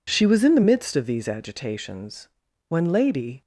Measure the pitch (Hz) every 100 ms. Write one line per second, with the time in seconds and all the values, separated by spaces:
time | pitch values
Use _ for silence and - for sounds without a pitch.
0 | - - 208 220 277 320 202 247 - 147
1 | 120 117 110 107 110 - 123 107 - 95
2 | 104 - - _ _ _ _ 165 170 196
3 | 277 156 117 131